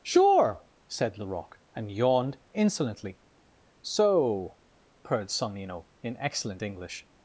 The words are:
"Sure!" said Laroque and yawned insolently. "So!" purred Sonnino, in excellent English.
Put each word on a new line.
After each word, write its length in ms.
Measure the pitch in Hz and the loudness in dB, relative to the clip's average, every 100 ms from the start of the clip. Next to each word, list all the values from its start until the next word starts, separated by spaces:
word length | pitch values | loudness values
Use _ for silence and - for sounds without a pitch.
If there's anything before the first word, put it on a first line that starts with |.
"Sure!" 600 | - 349 392 381 - 95 - _ _ | 4 6 8 6 4 0 -14 _ _
said 300 | - 117 98 | -4 -4 -2
Laroque 400 | 98 90 - - _ | -8 -8 -8 -20 _
and 160 | - 107 | -10 -8
yawned 480 | 101 123 127 131 139 _ | 0 2 2 0 -8 _
insolently. 680 | - 214 - 131 101 101 - _ _ _ _ _ _ | 0 0 0 -4 -4 -12 -12 _ _ _ _ _ _
"So!" 760 | - - 208 185 127 101 87 _ _ _ _ _ | -6 2 4 4 2 0 -6 _ _ _ _ _
purred 260 | - 120 98 | -4 -4 -2
Sonnino, 580 | - 110 98 95 90 - _ | -6 -4 -6 -10 -12 -14 _
in 140 | 117 117 | -10 -6
excellent 460 | 147 - 113 92 | -6 -6 -8 -6
English. 460 | 104 95 90 - _ _ | -8 -8 -12 -14 _ _